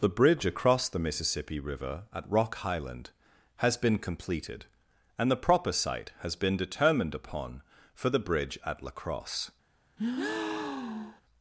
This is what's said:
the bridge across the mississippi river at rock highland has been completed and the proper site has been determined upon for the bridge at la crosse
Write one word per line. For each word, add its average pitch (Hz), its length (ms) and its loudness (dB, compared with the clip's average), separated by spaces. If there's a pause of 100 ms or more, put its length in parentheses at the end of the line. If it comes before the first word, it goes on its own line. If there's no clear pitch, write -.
the 104 80 6
bridge 135 380 6
across 127 420 4
the - 80 -4
mississippi 80 640 -2
river 69 520 -6
at 90 140 -8
rock 110 300 2
highland 67 540 -4 (480)
has 120 180 4
been 110 220 4
completed 85 680 -4 (540)
and 120 120 2
the 127 60 4
proper 170 380 4
site 62 460 -4
has 85 160 -4
been 95 200 2
determined 95 580 2
upon 67 480 -8 (320)
for - 140 -2
the 127 120 4
bridge 76 440 0
at 73 180 -4
la 69 100 -10
crosse - 600 -8 (1900)